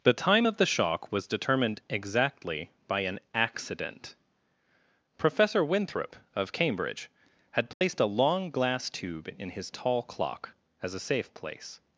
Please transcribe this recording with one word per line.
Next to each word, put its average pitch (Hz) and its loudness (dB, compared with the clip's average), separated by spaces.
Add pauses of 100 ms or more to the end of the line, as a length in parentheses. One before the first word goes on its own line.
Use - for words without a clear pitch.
The 131 8
time 220 4
of 220 0
the 196 6
shock 85 0
was 101 0
determined 117 0
exactly 101 -2 (160)
by 98 0
an 95 -4 (160)
accident. - -4 (1000)
Professor 190 4
Winthrop, 175 -2 (220)
of 98 -2
Cambridge, 95 -2 (400)
had 120 -2
placed - -2
a 123 6
long 147 2
glass 127 -2
tube 82 -8 (100)
in 95 -8
his 92 -10
tall 123 -2
clock, - -6 (280)
as 92 -6
a 95 -8
safe 127 -4
place. - -12 (160)